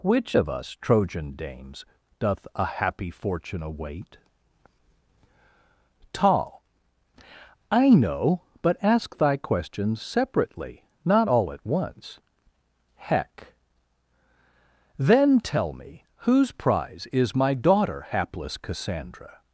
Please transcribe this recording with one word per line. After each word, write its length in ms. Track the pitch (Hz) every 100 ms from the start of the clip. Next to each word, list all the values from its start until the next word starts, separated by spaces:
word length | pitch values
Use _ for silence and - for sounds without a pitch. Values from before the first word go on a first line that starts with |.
Which 320 | 180 247 233
of 140 | - 76
us 300 | 65 - -
Trojan 560 | - 113 92 87 73 67
dames 480 | 76 64 67 69 - _ _ _
doth 280 | 107 95 - -
a 80 |
happy 460 | 92 - 95 - 92
fortune 520 | - 107 87 - 90
await? 560 | 80 78 76 80 - - _ _ _ _ _ _ _ _ _ _ _ _ _ _ _ _ _ _ -
Tal. 480 | - 196 139 - - _ _ _ _ _ _ - - - _ _
I 200 | 226 269
know, 520 | 208 98 73 123 180 _ _
but 160 | 165 175
ask 360 | 202 226 - -
thy 180 | 147 139
questions 680 | - 95 - - 101 110
separately, 840 | - 226 262 160 - - 67 - _ _
not 240 | 170 214 220
all 240 | 123 87
at 120 | 71 107
once. 540 | 165 160 - - - _ _ _ _ _ _ _ _
Hec. 580 | - 147 - - - _ _ _ _ _ _ _ _ _ _ _ _ _ _ -
Then 420 | 139 247 285 262
tell 340 | - 131 82
me, 300 | 64 64 165 _ _
whose 280 | - 262 262
prize 540 | - - 95 69 82 -
is 240 | 131 123 131
my 180 | 135
daughter, 540 | 135 160 196 185 71 -
hapless 480 | 101 87 - 73 -
Cassandra? 840 | - 85 - 82 90 - - - _